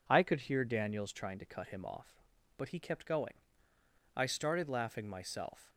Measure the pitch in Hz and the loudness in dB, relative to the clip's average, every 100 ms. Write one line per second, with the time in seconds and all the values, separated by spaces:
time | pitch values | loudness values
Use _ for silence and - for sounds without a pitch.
0 | - 143 185 151 - 135 123 113 104 104 | 8 6 8 0 2 0 2 2 2 -2
1 | 101 - 101 95 - - 90 95 - - | -4 -6 -6 -6 -8 -8 -8 -8 -6 -8
2 | - - _ _ _ - 135 123 - 160 | -12 -20 _ _ _ -8 -6 -6 -4 -6
3 | - 160 120 - _ _ _ _ _ _ | 0 0 0 -8 _ _ _ _ _ _
4 | _ - 131 - 151 170 151 123 113 - | _ -2 0 0 0 0 2 0 0 -4
5 | 107 92 90 - 90 - - | -6 -6 -6 -6 -6 -10 -20